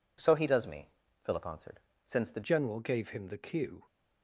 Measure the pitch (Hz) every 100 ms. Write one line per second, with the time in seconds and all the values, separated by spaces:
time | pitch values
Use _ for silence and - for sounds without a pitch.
0 | _ - - 156 151 131 87 73 - _
1 | _ _ - 85 87 78 - - _ _
2 | - 123 110 113 104 160 131 110 113 120
3 | 104 113 95 104 - 165 135 90 - _
4 | _ _